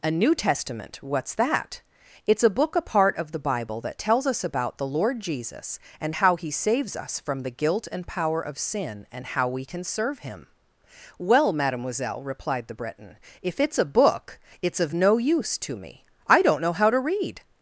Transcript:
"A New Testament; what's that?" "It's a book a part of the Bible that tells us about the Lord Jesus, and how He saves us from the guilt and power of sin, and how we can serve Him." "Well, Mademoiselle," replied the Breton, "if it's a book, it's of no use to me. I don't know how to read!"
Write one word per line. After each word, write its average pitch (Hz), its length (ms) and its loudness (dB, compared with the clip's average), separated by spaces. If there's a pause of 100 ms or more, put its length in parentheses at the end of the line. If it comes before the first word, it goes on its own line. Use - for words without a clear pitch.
"A 160 60 0
New 180 240 4
Testament; - 680 -2
what's 135 320 -4
that?" 226 480 -2 (420)
"It's 214 160 4
a 233 80 6
book 254 260 0
a 349 60 4
part 196 360 2
of 156 140 -6
the 156 140 -8
Bible 117 360 -2
that 117 180 -8
tells 247 260 2
us 262 180 0
about 127 360 -2
the 139 80 -2
Lord 190 320 0
Jesus, - 580 -6 (220)
and 156 160 -4
how 185 220 4
He 165 140 -6
saves 220 460 0
us - 240 -8
from 135 220 -4
the 127 80 -4
guilt 156 420 0
and 185 160 -8
power 160 320 -2
of - 180 -8
sin, 117 540 -6
and 131 140 -10
how 127 240 0
we 131 160 -4
can 180 180 -8
serve 240 360 -4
Him." 101 280 -12 (680)
"Well, 226 340 4
Mademoiselle," 127 680 -2
replied 135 460 -4
the 113 60 -10
Breton, 107 440 -10 (240)
"if 180 180 -4
it's 302 180 0
a 160 60 2
book, - 560 2 (220)
it's 175 180 -2
of 156 140 0
no 190 260 6
use 269 400 0
to - 180 -6
me. 90 280 -16 (240)
I 294 140 8
don't 160 200 4
know 170 120 2
how 214 160 4
to 254 100 2
read!" 294 420 -4 (200)